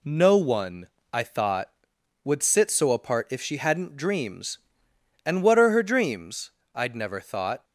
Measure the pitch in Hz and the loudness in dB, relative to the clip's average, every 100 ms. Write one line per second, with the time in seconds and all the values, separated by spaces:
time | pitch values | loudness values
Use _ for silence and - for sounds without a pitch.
0 | 147 156 185 202 151 110 95 90 90 _ | -4 4 6 6 4 -2 -2 -10 -18 _
1 | _ 120 117 - 104 95 - _ _ _ | _ -6 -4 -2 0 0 -4 _ _ _
2 | _ _ 139 143 - - 214 - 143 117 | _ _ -4 -2 2 2 2 2 2 0
3 | - 117 - 131 - 147 156 160 180 143 | 0 -4 -2 -8 -6 -4 -2 -2 -4 -6
4 | 170 196 113 90 - - _ _ _ _ | -4 -2 -6 -8 -12 -12 _ _ _ _
5 | _ _ - 185 196 226 233 220 196 254 | _ _ -4 2 4 6 6 4 0 0
6 | 180 101 85 - - _ _ 117 123 117 | 0 -4 -10 -14 -14 _ _ -6 -6 -4
7 | 107 98 - 104 95 123 _ | -6 -8 -8 -6 -4 -6 _